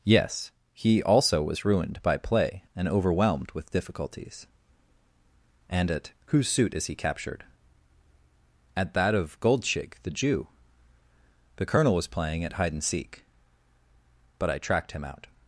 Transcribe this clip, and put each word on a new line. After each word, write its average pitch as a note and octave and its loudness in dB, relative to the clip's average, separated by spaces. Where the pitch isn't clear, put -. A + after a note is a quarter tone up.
Yes: - 2
he A2 4
also G2 4
was D#2+ -4
ruined G2 0
by D#2 2
play, F#2+ -2
and F2+ -2
overwhelmed F#2 0
with - -12
difficulties. - -8
And F2+ 0
at D2+ -4
whose C#3+ 2
suit - 2
is - -4
he - -8
captured? - -6
At F#2 -2
that G2 2
of E2+ -4
Goldshig, A2+ 0
the F2+ -6
Jew! B2+ -2
The G2 -4
Colonel A2 4
was E2+ 0
playing E2 -4
at D#2+ -6
hide F2 0
and D#2 -6
seek; - -6
but E2+ 0
I C#2 -4
tracked - -4
him D#2+ -8
out. C2+ -14